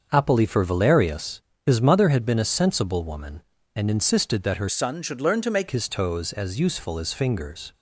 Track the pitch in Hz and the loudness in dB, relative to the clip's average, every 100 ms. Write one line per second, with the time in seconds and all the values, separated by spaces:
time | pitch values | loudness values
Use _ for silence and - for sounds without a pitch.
0 | _ 143 143 120 110 110 90 90 110 160 | _ 0 4 2 4 2 0 2 4 4
1 | 85 76 - - _ _ - 117 131 190 | 2 -2 -10 -14 _ _ 0 4 4 6
2 | 196 135 113 113 107 - 185 - 98 90 | 4 4 2 0 0 2 0 2 -2 -2
3 | 80 76 73 76 _ _ _ - 104 107 | -4 -8 -10 -14 _ _ _ -4 0 0
4 | - 220 - 110 98 92 98 - 127 160 | 2 0 0 -2 -2 -2 -4 -2 -4 -4
5 | 160 127 147 226 226 208 190 123 - - | -8 -2 0 0 0 -2 -2 -4 -4 -4
6 | 92 85 85 - 95 104 175 - - 82 | -2 -2 -6 -6 -6 -2 -2 -2 -8 -6
7 | 82 - 131 104 73 80 - _ | -6 -4 -2 -2 -6 -12 -18 _